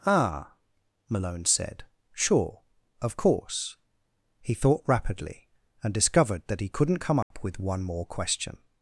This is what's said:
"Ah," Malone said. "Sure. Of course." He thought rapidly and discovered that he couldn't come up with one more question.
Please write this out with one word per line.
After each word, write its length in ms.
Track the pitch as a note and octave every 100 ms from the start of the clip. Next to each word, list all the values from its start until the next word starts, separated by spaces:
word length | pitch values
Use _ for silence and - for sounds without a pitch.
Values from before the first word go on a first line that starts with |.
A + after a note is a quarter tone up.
"Ah," 480 | - G3 A2 D2 - _ _ _ _ _ _
Malone 360 | G#2+ F#2 F2
said. 380 | E2+ - - - - _ _
"Sure. 500 | - - E3+ F2 - _ _ _ _
Of 140 | A#2+ -
course." 600 | G3 A#2+ - - - - _ _ _ _ _ _
He 120 | -
thought 300 | A#2 C3+ D#3 -
rapidly 640 | B2 - F#2+ - - _ _ _ _
and 100 | A2+
discovered 500 | G#2 - F3 B2+ F2 -
that 120 | G2+
he 100 | G2
couldn't 320 | - D3+ F3+
come 220 | - D3
up 220 | G#2+ -
with 180 | G2 -
one 240 | F#2+ F#2+
more 220 | F#2 E2+ E2+
question. 520 | - F2+ - - - _ _